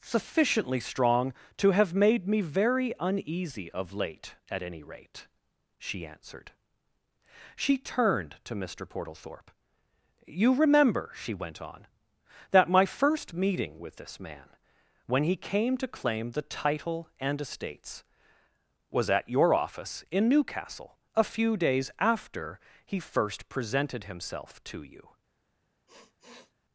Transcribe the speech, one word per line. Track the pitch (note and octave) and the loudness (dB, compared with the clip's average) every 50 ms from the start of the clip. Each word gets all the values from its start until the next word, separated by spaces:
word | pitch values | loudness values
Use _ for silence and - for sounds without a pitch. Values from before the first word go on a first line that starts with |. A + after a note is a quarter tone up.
"Sufficiently | - - - A3 - - - E4 D4+ - - A3+ - B2+ C3 B2 | -6 0 -2 -2 -2 0 2 2 2 4 2 0 0 0 -2 -2
strong | - - - - B2+ A#2+ A#2+ A#2+ B2+ C3+ - - - - _ | -4 -6 0 2 4 4 4 4 2 0 -6 -10 -20 -20 _
to | - - G3 | 2 4 4
have | F3 G3 G#3 E3+ E3+ | 6 6 4 4 4
made | G3 G3+ G#3+ A#3+ A3+ F3 | 4 4 4 4 2 0
me | F#3 G#3+ G#3+ | 0 0 0
very | F#3+ D#3 C#3+ F#3 G#3 A#3 B3+ C4 B3+ B3 - - | 0 0 0 2 2 2 2 0 -2 -2 -4 -2
uneasy | E3 F#3 G3+ G3 - - E3 F3+ F#3 D#3 - G#2+ F2 E2 | -2 0 0 -2 -2 -4 -4 -4 -4 -6 -6 -8 -10 -6
of | - F#2 F#2+ F2 G2 | -6 -6 -6 -4 -2
late, | G#2 G2 E2+ D#2 - - - - _ _ - | -4 -4 -4 -4 -12 -18 -20 -20 _ _ -8
at | G#2 F#2+ F2+ | -6 -6 -6
any | F2+ F2 D#2+ | -6 -8 -10
rate," | D2 - - - - _ _ - - _ _ _ _ _ _ _ _ _ _ | -12 -14 -16 -16 -18 _ _ -20 -20 _ _ _ _ _ _ _ _ _ _
she | _ - - - F#2 E2 | _ -10 -8 -8 -8 -8
answered. | D#2 D#2 - - - - C#2 - - _ _ _ _ _ _ _ _ _ _ _ _ _ _ _ _ - - - - - | -10 -12 -16 -18 -16 -16 -16 -16 -18 _ _ _ _ _ _ _ _ _ _ _ _ _ _ _ _ -20 -20 -20 -20 -10
She | - - - C#4 | -4 0 0 0
turned | C4 _ - - - A#3+ G#3 D3+ G#2 E2 D2 - - _ | 0 _ -4 0 4 4 4 4 2 -2 -6 -12 -16 _
to | - A2+ | -6 -4
Mister | G2+ F#2+ F2 - - F#2 | -4 -4 -6 -6 -10 -12
Portlethorpe. | - - F#2+ E2 D#2 D#2+ - - D#2 D2+ - _ - _ _ _ _ _ _ _ _ _ _ _ _ _ _ _ | -8 -6 -6 -6 -6 -10 -12 -12 -14 -14 -14 _ -20 _ _ _ _ _ _ _ _ _ _ _ _ _ _ _
"You | - B2 E3+ G#3 B3 B3+ | -12 -2 2 4 4 6
remember," | B3+ D#4 C#4+ D4 D4 D4 B3 - F#2 D#2+ - - | 6 6 6 8 8 6 6 4 0 -4 -4 -12
she | - - - G#2+ | -10 -6 -6 -4
went | E2+ F2+ E2 D#2 - | -4 -6 -8 -8 -10
on, | D#2+ D2+ D#2+ - - _ _ _ _ _ _ _ _ _ - - - _ | -12 -12 -12 -16 -20 _ _ _ _ _ _ _ _ _ -20 -20 -8 _
"that | - F#3+ E3+ | 6 6 6
my | C#3+ F#3 F#3 G3 | 8 6 6 4
first | - - - C4+ D4 D#4 D4+ - - - | 4 2 2 2 2 2 0 -4 -8 -4
meeting | E3+ F#3+ G3+ F#3+ C#3+ G#2 D2+ D#2 | 0 0 0 2 0 -2 -4 -6
with | D#2+ E2+ D#2+ _ | -12 -12 -12 _
this | - - - - - | -12 -14 -14 -12 -12
man, | F#2+ E2 D2+ C#2+ C2+ C2+ - _ _ _ _ _ _ _ _ _ _ | -10 -12 -12 -14 -16 -20 -20 _ _ _ _ _ _ _ _ _ _
when | - A#2+ C3+ D3+ | -2 0 2 2
he | D#3+ F#3+ | 0 -2
came | F3+ - - G3 G3+ A3 B3+ C4 B3+ | -2 -4 -2 0 0 2 0 0 -2
to | C4 B3+ | -4 -8
claim | - - - B2 A2 A2 A2+ A#2+ | -8 -4 -2 0 0 0 -2 -2
the | A#2+ D3+ D3+ | -4 -6 -6
title | _ - - - D3+ D3+ D3+ - E3+ E3 E3 E3 _ _ _ | _ -12 -2 0 0 0 0 -4 -4 -4 -4 -8 _ _ _
and | C3+ C#3 D3 C#3+ | -2 -2 -2 -2
estates, | D3 - - - - D#2+ D2+ - _ - - - _ _ _ _ _ _ _ _ _ _ _ _ _ _ _ _ _ _ | -4 -8 -8 -8 -8 -10 -10 -12 _ -16 -16 -16 _ _ _ _ _ _ _ _ _ _ _ _ _ _ _ _ _ _
was | - B2+ A2 F#2+ | 0 0 2 4
at | G2 G2 - - | 2 2 2 0
your | A#2+ C3 E3 F3 | 2 4 4 4
office | C3 D#2 D2+ - - - E2+ - - - - _ | 4 2 0 -4 -8 -10 -10 -10 -12 -14 -12 _
in | D#3+ F#3+ A3 A#3 | 0 2 4 4
Newcastle, | C4+ D4+ - - - F#2 E2 - - - - - _ _ _ _ _ | 4 4 2 0 -6 -8 -8 -10 -14 -16 -16 -18 _ _ _ _ _
a | C3+ C3+ | 0 0
few | - - - A3+ A3+ A3 | 0 -2 -2 0 0 0
days | F3+ E3+ C#3+ C3 C3 C3+ - - - | 2 2 2 2 0 -2 -4 -4 0
after | F#3 A3 A#3 G3+ - - - F2+ D#2+ D#2 E2+ - _ - - - _ | 0 0 0 0 -6 -12 -10 -8 -8 -8 -10 -14 _ -20 -20 -20 _
he | _ G3 F#3+ | _ -6 -6
first | - - - B2+ G#2+ G#2 - - - _ | -6 -2 0 0 0 0 -4 -10 -14 _
presented | - C3+ A#2+ G#2 A2+ C#3 C#3+ C#3 - A#2 F#2+ | -6 -6 -4 0 0 -2 0 -2 -4 -10 -8
himself | F#2+ F#2 F2 - - - D2 - - - - | -10 -12 -10 -10 -8 -8 -10 -10 -12 -20 -18
to | _ - - E2 D2 | _ -12 -12 -12 -12
you. | C#2 C#2 C2+ - - _ _ _ _ _ _ _ _ _ _ _ _ _ _ _ _ - - - _ _ _ _ B3 A#3+ A#3+ - _ _ _ _ _ | -12 -18 -20 -20 -20 _ _ _ _ _ _ _ _ _ _ _ _ _ _ _ _ -20 -20 -20 _ _ _ _ -20 -20 -20 -20 _ _ _ _ _